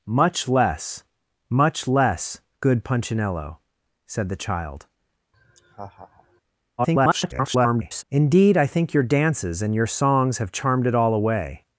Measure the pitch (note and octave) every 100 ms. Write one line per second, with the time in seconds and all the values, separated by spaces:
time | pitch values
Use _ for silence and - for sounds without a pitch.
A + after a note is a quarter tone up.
0 | - A#2+ E3+ - - B2+ G#2+ D#2 - -
1 | _ _ _ _ _ B2 D3+ - - C3+
2 | B2+ F2+ - - _ _ C3 B2 - B2
3 | - A2+ G#2 F2 D2 D2+ _ _ _ _
4 | _ - F#2+ F#2+ - F2+ D#2 C#2 - _
5 | _ _ _ _ _ _ _ - G2 -
6 | F#2 _ _ _ _ _ _ - - E3
7 | D#3 - F3 - C3+ B2+ A#2+ A#2 G2 -
8 | - C#3 D3 F3 G3+ F#3 C#3 E3+ E3 D3
9 | A#2+ C#3+ D#3 D#3 F2+ E2+ G#2+ A2 A2+ -
10 | C#3 C3+ C3 A#2+ G#2 - C3+ B2+ B2 A#2
11 | A2+ A2 A2 A2 D2 C#2+ _